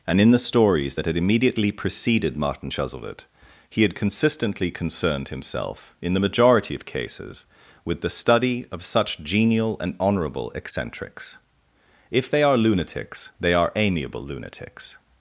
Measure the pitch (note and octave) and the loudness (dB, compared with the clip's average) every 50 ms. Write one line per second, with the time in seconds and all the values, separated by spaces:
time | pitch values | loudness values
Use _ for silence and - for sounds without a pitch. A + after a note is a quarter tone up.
0 | _ - E2+ F#2+ G#2 A2+ B2 A#2+ - - - A#2+ A2 G2+ F2+ D2+ C#2 C#2 - - | _ 2 4 6 6 6 6 6 2 2 4 4 6 6 4 2 0 -2 -4 -4
1 | - E2 D#2+ E2+ F2 F#2+ A2 A#2 B2+ B2 - A2+ G#2 G2+ G2+ - - F#2+ - - | -2 -2 0 0 2 2 2 4 2 2 2 2 -2 -2 -2 -2 -4 -4 -2 0
2 | - B2 A#2 G#2+ - D2+ B1+ D2 D2 C#2+ C#2 - - C#2 - - C#2+ B1+ C2 B1 | 0 2 2 2 0 -2 -2 -2 -4 -4 -4 -6 -8 -8 -4 -4 -6 -6 -6 -10
3 | A1+ G#1 G1+ - - _ _ _ - - - - _ _ - A2 A2 G2 F2+ - | -12 -12 -14 -14 -18 _ _ _ -20 -20 -20 -20 _ _ 2 2 2 2 2 0
4 | A2 G2+ - - - D3+ - - A#2+ G#2 F#2+ - F#2+ E2+ - - F2 E2 - - | -2 0 0 2 2 0 0 0 -4 -4 -2 -4 -4 -4 -4 -4 -4 -4 -2 0
5 | - E2+ D2 C#2 C#2 - C#2 C2 - - - A#1 G1+ G1+ G#1+ - - - _ _ | 0 0 0 -2 -6 -8 -8 -6 -6 -4 -4 -4 -6 -6 -8 -12 -16 -20 _ _
6 | - F2 F#2 F#2+ G2 F#2+ G2 A#2+ A#2+ B2+ B2 G#2+ - - - B1+ - - - C2+ | -4 0 0 2 2 2 4 6 6 6 6 6 2 -2 -8 -8 -8 -8 -6 -6
7 | A#1+ A1 - - G1+ G1+ - - - _ _ _ - - - _ _ E2 E2+ - | -6 -6 -10 -12 -12 -14 -16 -18 -20 _ _ _ -20 -20 -20 _ _ -6 -4 -2
8 | - - - - - - A#2 A#2 B2 B2+ B2 A#2+ B2+ - - F#2+ F#2+ - - A#2 | -2 -2 -2 0 4 4 4 4 4 0 -2 -4 -8 -10 -12 -8 -8 0 0 0
9 | G2+ - - - D#2 D2 F2+ G#2+ A2+ A2+ A2+ A2+ A2 A2 G#2 - - F2+ - - | 0 0 -4 -8 -6 -2 2 2 4 4 4 2 0 -2 -4 -4 -6 -6 -4 0
10 | F#2 G2 G2+ F#2+ D#2+ D2 B1+ C2 A#1 - - - - - - D2+ B1+ A1+ - - | 0 2 2 2 -2 -4 -4 -6 -8 -6 -8 -8 -6 -4 -4 -4 -4 -8 -10 -12
11 | - - _ - - - - - _ _ _ _ _ _ _ _ _ _ _ _ | -14 -14 _ -14 -14 -14 -14 -16 _ _ _ _ _ _ _ _ _ _ _ _
12 | _ _ - B2 B2 - - D3 D3 C#3+ C#3 A#2+ A2 A2+ G#2+ F2+ D2+ - - - | _ _ -2 -2 0 0 0 2 4 4 4 4 4 4 4 2 0 -2 -6 -10
13 | G#1 - - - - - _ _ F2 F2 F2 F2 E2+ - - G#2+ G#2+ G2+ F2+ D#2+ | -10 -10 -12 -14 -14 -14 _ _ 0 2 4 4 2 2 2 0 2 2 2 0
14 | C2+ A#1+ A#1 A1+ C2 C#2+ C#2+ B1 A1+ G1+ - - - - _ - - - - - | -2 -4 -8 -10 -8 -8 -10 -10 -10 -12 -12 -14 -16 -16 _ -16 -18 -18 -18 -20
15 | _ _ _ _ | _ _ _ _